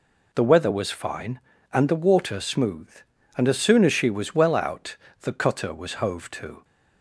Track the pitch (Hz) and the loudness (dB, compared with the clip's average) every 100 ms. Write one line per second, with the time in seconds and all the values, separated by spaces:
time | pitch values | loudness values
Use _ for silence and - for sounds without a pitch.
0 | _ _ _ - 120 165 117 101 98 - | _ _ _ -2 4 6 4 -2 -6 -6
1 | - 76 98 127 _ _ _ - 139 165 | -8 -8 -10 -12 _ _ _ 0 2 2
2 | 175 185 - 98 - - 117 80 - - | 2 2 0 -8 -6 -2 -2 -4 -16 -20
3 | _ _ _ - 127 135 - 233 175 - | _ _ _ 0 0 2 4 6 6 2
4 | 123 101 101 156 165 131 73 82 - - | -2 -2 -4 2 2 2 -2 -8 -14 -18
5 | - _ - - 135 - 95 78 90 - | -20 _ -10 -2 -2 0 -8 -8 -10 -4
6 | 110 85 - - 80 - _ _ _ _ | -4 -4 -12 -14 -14 -16 _ _ _ _